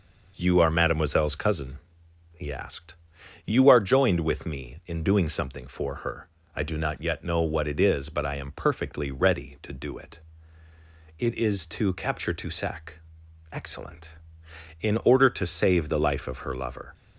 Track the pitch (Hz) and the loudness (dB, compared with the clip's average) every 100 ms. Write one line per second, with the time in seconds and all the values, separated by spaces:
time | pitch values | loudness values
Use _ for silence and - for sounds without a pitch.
0 | _ _ - - 90 90 82 80 82 78 | _ _ -20 -4 2 4 4 4 2 2
1 | 78 82 76 - 101 90 65 65 _ _ | 2 2 0 0 -2 -2 -6 -12 _ _
2 | - _ _ - 73 67 - - - - | -20 _ _ -12 -10 -8 -10 -14 -16 -20
3 | _ _ - - - 113 135 123 95 131 | _ _ -20 -16 0 6 8 8 6 4
4 | 127 87 78 73 80 71 62 73 - 82 | 4 2 0 -2 -4 -6 -8 -16 -8 -4
5 | 80 101 80 - 65 65 64 - 71 71 | 2 2 2 0 -2 -8 -14 -6 -6 -6
6 | 62 58 - _ _ - 73 78 78 76 | -8 -10 -16 _ _ -6 -4 -2 -2 -2
7 | 80 80 85 85 82 78 76 73 98 73 | -4 -4 -2 0 0 0 -2 2 2 2
8 | 67 76 71 71 69 - 151 139 - - | -2 -4 -4 -6 -8 -2 -2 -2 -6 -4
9 | 71 67 92 80 67 - - 67 71 64 | -6 2 2 2 -6 -16 -14 -10 -8 -10
10 | - - - - - - - - - - | -14 -20 -20 -20 -20 -20 -20 -20 -20 -20
11 | - - 120 113 110 98 - - 101 90 | -20 -4 -4 0 0 0 -2 0 0 0
12 | 135 131 - 82 78 - - - - - | -4 -4 -4 -4 -4 -4 -4 -8 -14 -18
13 | - - - - - 139 - - 50 - | -20 -20 -20 -20 -12 -8 -6 -6 -8 -16
14 | - - - - - - - - 107 104 | -18 -20 -20 -20 -20 -18 -18 -4 0 4
15 | 117 127 135 - 92 - 98 87 76 76 | 6 6 6 4 0 2 4 2 2 0
16 | 76 71 - 65 - 64 64 - - - | 0 0 -6 -8 -8 -6 -8 -10 -16 -18
17 | _ | _